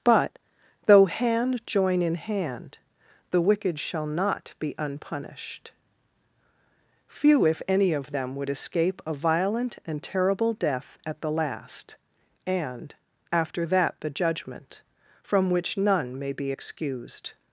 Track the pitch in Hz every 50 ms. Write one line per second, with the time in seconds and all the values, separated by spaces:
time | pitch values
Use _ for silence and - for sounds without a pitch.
0 | _ 240 233 175 139 - _ - _ _ _ _ _ _ _ _ _ - 202 196
1 | 196 170 - - 240 233 226 226 247 254 254 233 _ - - 202 190 185 185 180
2 | 175 165 165 165 - - 214 202 175 139 123 120 - 139 - _ _ _ _ _
3 | _ _ _ _ _ _ - 180 165 190 208 202 - 185 160 147 - - - 160
4 | 156 151 151 165 190 208 - - _ - - _ 156 147 - - 156 143 139 147
5 | - - 165 143 139 - 135 - - - - - _ - _ _ _ _ _ _
6 | _ _ _ _ _ _ _ _ _ _ _ _ _ _ _ _ _ _ _ _
7 | _ _ - - - 294 302 269 190 156 160 - - - 190 190 196 185 160 143
8 | 139 - 143 139 131 127 135 139 143 135 139 - - - - 175 165 185 185 -
9 | - 175 156 139 147 165 160 170 185 196 220 233 247 240 - - _ - 156 147
10 | - - - 190 185 190 196 190 226 233 226 _ 175 151 135 127 - - - _
11 | _ - 151 _ - 156 156 160 160 139 117 - 120 123 - - - - - _
12 | _ _ _ _ _ _ _ _ _ 185 185 185 156 127 127 120 135 143 - _
13 | _ _ _ _ _ _ - 170 160 - - 175 170 156 185 185 170 143 - _
14 | - 151 139 - 180 165 160 - - 131 127 - - _ - - _ _ _ _
15 | _ _ _ _ _ - 208 196 190 185 180 180 175 - - 190 196 208 196 175
16 | 131 123 127 135 139 139 135 - 139 139 135 - - - - - 160 143 131 123
17 | 120 117 - - - - - _ _ _